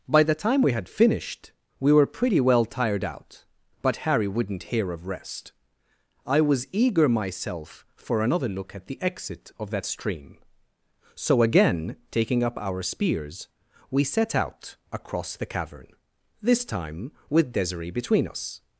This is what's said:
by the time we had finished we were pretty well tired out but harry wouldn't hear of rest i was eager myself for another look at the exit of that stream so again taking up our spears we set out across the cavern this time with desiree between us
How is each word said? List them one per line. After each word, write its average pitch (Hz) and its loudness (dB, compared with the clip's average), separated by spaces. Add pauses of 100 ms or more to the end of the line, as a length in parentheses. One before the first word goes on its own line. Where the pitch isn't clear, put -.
by 151 6
the 151 2
time 254 0
we 151 4
had 107 -4
finished - 0 (300)
we 143 4
were 147 8
pretty 208 0
well 120 4
tired 107 -2
out - -10 (380)
but 127 -2
harry 127 2
wouldn't 98 -4
hear 104 0
of 85 -8
rest - -10 (760)
i 143 4
was 143 2
eager 190 4
myself 98 -4 (100)
for 113 -2
another 135 0
look 95 -6
at 95 -12
the 131 -8
exit - -8
of 104 -6
that 101 -4
stream 78 -6 (760)
so 120 2
again 113 2 (140)
taking 120 0
up 120 -2
our 98 -4
spears 92 -4 (440)
we 139 2
set 220 -2
out - -4 (160)
across - -6
the - -6
cavern 76 -8 (540)
this 240 2
time 87 -6 (200)
with 143 2
desiree 87 -2
between 123 0
us - -12 (200)